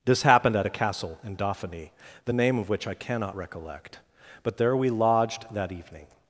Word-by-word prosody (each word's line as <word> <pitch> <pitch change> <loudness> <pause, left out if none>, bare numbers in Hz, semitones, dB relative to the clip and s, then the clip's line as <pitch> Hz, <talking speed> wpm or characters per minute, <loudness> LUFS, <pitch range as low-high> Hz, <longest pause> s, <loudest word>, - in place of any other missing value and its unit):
This 130 -1 +3
happened 120 -2 +7
at 100 - +1
a - - -1
castle 80 0 -4
in 100 -3 -10
Dauphiny, 90 -5 -6 0.3
the 120 - -2
name 120 +1 +3
of 105 -3 -4
which 105 - -2
I - - -5
cannot 105 -5 -5
recollect; 85 -4 -13 0.4
but - - -4
there 120 +2 +3
we 130 -1 +2
lodged 115 0 +2
that 100 -3 -5
evening. 80 -4 -16
105 Hz, 190 wpm, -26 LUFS, 95-120 Hz, 0.4 s, happened